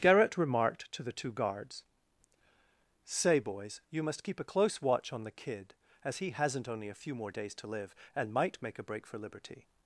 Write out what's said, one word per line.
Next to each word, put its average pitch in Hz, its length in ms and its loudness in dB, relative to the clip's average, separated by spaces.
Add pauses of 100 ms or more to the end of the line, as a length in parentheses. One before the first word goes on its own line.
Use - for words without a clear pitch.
Garrett 190 340 8
remarked 127 580 2
to 143 100 -8
the 120 80 -4
two - 200 -6
guards: 104 520 -2 (1200)
"Say, - 320 4
boys, 104 440 -4 (100)
you 156 100 -2
must 156 220 -4
keep - 160 -6
a - 40 -6
close - 380 2
watch 127 320 2
on 113 120 -8
the 110 60 -8
'Kid,' 101 440 -10 (280)
as 135 140 -4
he 185 140 -4
hasn't 131 360 0
only 110 220 -6
a 101 60 -10
few - 180 -8
more 110 180 -4
days 104 220 -6
to - 140 -12
live, 104 260 -6 (220)
and 113 180 -2
might 156 300 0
make 113 160 -8
a 120 40 -10
break 110 220 -8
for - 140 -10
liberty." - 480 -14 (180)